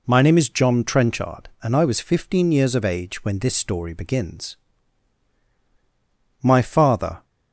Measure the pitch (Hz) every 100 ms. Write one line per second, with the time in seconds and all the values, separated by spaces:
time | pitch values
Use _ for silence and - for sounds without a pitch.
0 | - 123 143 170 143 - 127 123 110 139
1 | 117 - 87 - - _ 113 131 165 107
2 | - 170 - 185 175 143 135 123 104 87
3 | 90 - 110 98 127 - - 90 85 82
4 | 82 131 85 82 - - _ _ _ _
5 | _ _ _ _ _ _ _ _ _ _
6 | _ _ _ _ 127 127 123 - 147 110
7 | 87 85 _ _ _